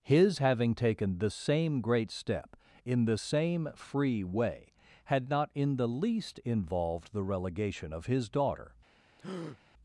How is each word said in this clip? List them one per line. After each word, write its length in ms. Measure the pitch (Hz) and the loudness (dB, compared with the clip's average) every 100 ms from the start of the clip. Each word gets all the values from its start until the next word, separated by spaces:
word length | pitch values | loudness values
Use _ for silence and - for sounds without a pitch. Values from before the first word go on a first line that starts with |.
His 380 | - 147 196 170 | 4 6 6 4
having 360 | 135 120 120 | 2 4 2
taken 440 | 110 117 107 101 90 | 2 2 2 0 0
the 100 | 104 | -2
same 520 | - - 147 165 139 | -2 0 0 2 0
great 300 | 107 120 113 | 2 0 0
step 440 | - - 95 - - _ - | -6 -4 -4 -6 -20 _ -14
in 220 | - 123 | -2 2
the 120 | 117 110 | 4 2
same 540 | - 151 165 175 151 - | 0 0 0 -2 -4 -8
free 480 | - 139 139 113 | -6 0 2 0
way 480 | 90 101 110 73 - _ - - - | -2 0 -2 -2 -16 _ -20 -20 -2
had 240 | 139 127 | -2 0
not 220 | 143 147 | -2 -2
in 220 | 143 143 131 | 0 0 2
the 120 | 120 | 0
least 520 | 123 226 226 - - | 0 -2 -2 -6 -8
involved 720 | 120 113 82 90 85 85 - | -2 0 0 -2 -2 -4 -6
the 120 | 104 | -4
relegation 680 | 95 95 92 87 104 - 82 | -2 -2 -4 -2 -4 -4 -8
of 140 | 80 82 | -8 -2
his 240 | 131 110 | -2 -2
daughter. 460 | 143 135 82 55 - _ _ _ _ 175 185 160 120 _ _ | -2 -2 -2 -12 -20 _ _ _ _ -12 -10 -10 -14 _ _